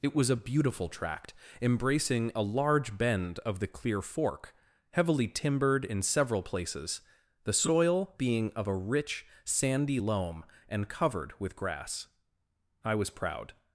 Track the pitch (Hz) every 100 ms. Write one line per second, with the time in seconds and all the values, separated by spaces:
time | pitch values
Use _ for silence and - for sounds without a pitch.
0 | 139 147 123 123 117 139 143 - 87 -
1 | 82 78 - - - - 120 123 127 147
2 | - 123 113 110 101 117 147 151 120 101
3 | 120 101 87 85 117 95 95 - 120 101
4 | - - 139 69 - _ _ _ _ -
5 | 170 147 113 - 147 139 135 135 131 101
6 | - 151 135 104 - 95 85 - 78 -
7 | _ _ _ _ - 107 - 165 170 180
8 | 190 - 127 113 110 113 101 95 95 143
9 | 147 - - - - - 135 135 143 135
10 | 104 104 90 82 - - - 104 101 -
11 | 160 92 71 - 95 - 95 73 - -
12 | - _ _ _ _ _ _ _ 113 110
13 | 101 - 85 71 55 - _